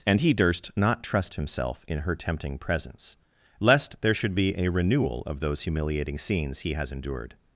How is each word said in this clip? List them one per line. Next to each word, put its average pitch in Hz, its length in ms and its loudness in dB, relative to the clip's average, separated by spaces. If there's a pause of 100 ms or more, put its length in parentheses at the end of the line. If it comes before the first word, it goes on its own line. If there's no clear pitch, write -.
And 104 160 6
he 160 120 4
durst 90 420 2
not 104 280 2
trust - 320 -2
himself 64 520 -4
in 78 120 -2
her 80 160 -2
tempting 78 420 -6
presence, - 600 -6 (420)
lest 127 420 4
there 110 120 2
should 101 220 -2
be 95 220 2
a 90 120 2
renewal 87 560 2
of 73 140 -6
those 73 220 -2
humiliating 76 560 -2
scenes 76 420 -2
he 80 140 -4
has 69 180 -4
endured. 67 440 -8 (200)